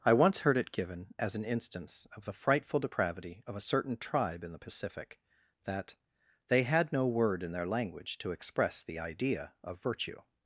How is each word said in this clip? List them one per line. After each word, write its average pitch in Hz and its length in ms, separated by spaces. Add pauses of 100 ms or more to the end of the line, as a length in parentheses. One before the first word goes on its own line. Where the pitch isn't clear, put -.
I 113 100
once 160 260
heard 135 180
it 120 140
given 90 480
as 107 160
an 107 100
instance - 680
of 107 100
the 104 80
frightful 147 460
depravity 90 680
of 101 100
a 101 60
certain 135 360
tribe 87 460
in 87 80
the 82 140
Pacific - 540 (460)
that 98 280 (540)
they 127 160
had 156 280
no 131 140
word 113 380
in 85 80
their 87 160
language 95 500
to 95 140
express - 500
the 82 160
idea 82 560 (100)
of 90 160
virtue. - 420 (240)